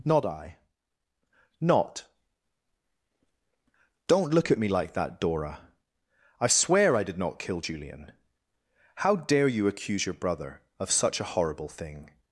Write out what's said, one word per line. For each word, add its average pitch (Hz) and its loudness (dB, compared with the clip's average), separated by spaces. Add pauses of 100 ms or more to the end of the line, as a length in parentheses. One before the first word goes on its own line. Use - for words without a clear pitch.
Not 151 4
I 78 -8 (1000)
not 160 0 (2000)
Don't 170 2
look 165 4
at 131 6
me 110 0
like 90 0
that, 82 -4
Dora. 76 -2 (800)
I 123 0
swear 185 4
I 104 0
did 90 -6
not 90 -2
kill 87 -4
Julian. 73 -12 (840)
How 202 2
dare 143 2
you 110 2
accuse 101 -2
your 87 -6
brother 76 -6 (180)
of 95 -6
such - 0
a - -6
horrible 78 -2
thing!" 76 -14 (200)